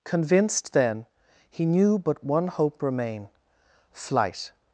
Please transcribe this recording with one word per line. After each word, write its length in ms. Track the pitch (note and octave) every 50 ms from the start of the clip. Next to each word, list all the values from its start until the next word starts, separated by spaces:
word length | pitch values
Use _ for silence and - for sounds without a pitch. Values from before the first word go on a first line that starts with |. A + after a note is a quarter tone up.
| _
Convinced 680 | - F#3 E3+ D#3+ D3 F3+ F#3+ G#3 G#3+ - - - - -
then, 320 | D3+ B2+ A#2 G#2+ A2 A#2 _ _ _ _ _ _ _ _ _
he 160 | - - E3
knew 340 | E3 E3+ F3+ G3 G#3 G#3+ G#3
but 240 | F3 D#3+ D3 - -
one 240 | C#3 C#3+ E3 F3+
hope 360 | F3+ - - D#3 D3 - _
remain 460 | D3+ C#3 C3 B2 A#2+ A#2 A2 G#2 G2+ - _ _ _ _ _ _ _ _ _ _ _ _
flight. 600 | _ - - - C3+ B2 G#2+ F#2 F2 - - - _ _ _ _